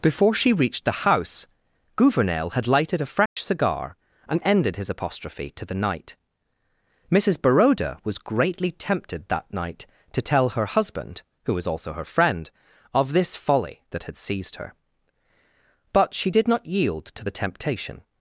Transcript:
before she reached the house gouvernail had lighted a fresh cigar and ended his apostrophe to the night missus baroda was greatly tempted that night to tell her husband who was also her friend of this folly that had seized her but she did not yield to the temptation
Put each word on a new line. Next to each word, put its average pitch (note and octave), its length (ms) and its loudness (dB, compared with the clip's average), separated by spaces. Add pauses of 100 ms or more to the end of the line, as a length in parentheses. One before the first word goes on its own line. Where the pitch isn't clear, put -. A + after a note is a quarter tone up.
before G3 320 4
she B3 180 4
reached D#3 340 0
the - 200 -2
house B2+ 400 0 (500)
gouvernail F#2 560 2
had A#2+ 160 -2
lighted D3 340 2
a C#3 100 -6
fresh - 320 0
cigar E2 520 -2 (320)
and D#3+ 160 -2
ended F3 320 2
his F#2+ 140 -4
apostrophe - 640 -6
to - 140 -10
the F#2 100 -6
night F#2+ 400 -4 (960)
missus F#3+ 260 4
baroda C3+ 640 2
was G#2 140 -4
greatly E3+ 540 -2
tempted - 560 -6
that - 260 -4
night F2 320 -8 (280)
to C3 80 0
tell C3 280 2
her A2+ 160 -2
husband - 560 -4 (240)
who - 80 0
was F2 140 -2
also D#2+ 260 -4
her D#2+ 120 -8
friend A2+ 440 0 (440)
of C3+ 200 2
this F3+ 220 2
folly B2+ 460 -2 (100)
that - 120 -6
had - 140 -10
seized - 380 -6
her - 180 -12 (1200)
but G3 200 4
she - 180 -2
did A3 180 2
not - 180 0
yield D3+ 400 -2
to - 200 -12
the G2 80 -4
temptation - 720 -6 (200)